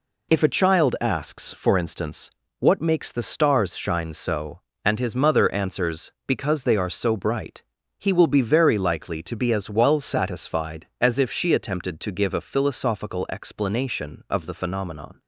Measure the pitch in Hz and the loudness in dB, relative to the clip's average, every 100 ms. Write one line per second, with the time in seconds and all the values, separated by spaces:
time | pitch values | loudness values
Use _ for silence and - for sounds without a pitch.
0 | _ _ _ 160 151 - 190 185 143 - | _ _ _ 2 4 2 2 4 2 2
1 | 117 85 73 - - - 120 95 85 - | 0 0 -2 -6 -6 0 2 2 0 -4
2 | 76 - - _ _ _ 135 196 165 160 | -4 -4 -6 _ _ _ 2 2 0 -2
3 | - - - - 147 135 95 - - 85 | -2 -4 -4 0 2 2 0 -2 -2 -2
4 | 82 80 - 78 76 - _ _ - 107 | -2 -4 -2 -2 -4 -12 _ _ -2 0
5 | 123 117 151 127 101 101 95 - 87 80 | -2 2 2 4 2 0 -4 -2 -2 -2
6 | - _ - 127 139 151 131 107 90 - | -6 _ -4 -2 0 0 2 2 2 0
7 | 120 110 107 117 82 - _ _ _ _ | 0 0 -2 -2 -8 -14 _ _ _ _
8 | 202 175 160 139 113 156 160 107 92 82 | 0 4 6 4 4 4 4 4 2 0
9 | - 80 - 110 120 107 - 104 127 151 | -4 -6 -6 -2 0 0 0 2 4 4
10 | - 143 92 90 - 82 80 80 - _ | 0 0 -2 -4 -2 -2 -4 -8 -14 _
11 | 123 120 131 - 175 131 - 90 92 80 | 0 2 0 0 0 0 0 -4 -6 -6
12 | - 92 98 87 - 139 139 135 127 107 | -6 0 0 0 -2 0 0 0 -2 -2
13 | 104 92 - - - - 98 110 131 - | -4 -4 -4 -6 -8 -4 -2 0 -2 -4
14 | 73 78 - 98 80 85 90 95 92 76 | -8 -10 -4 -4 -4 -6 -4 -4 -6 -8
15 | - - | -12 -16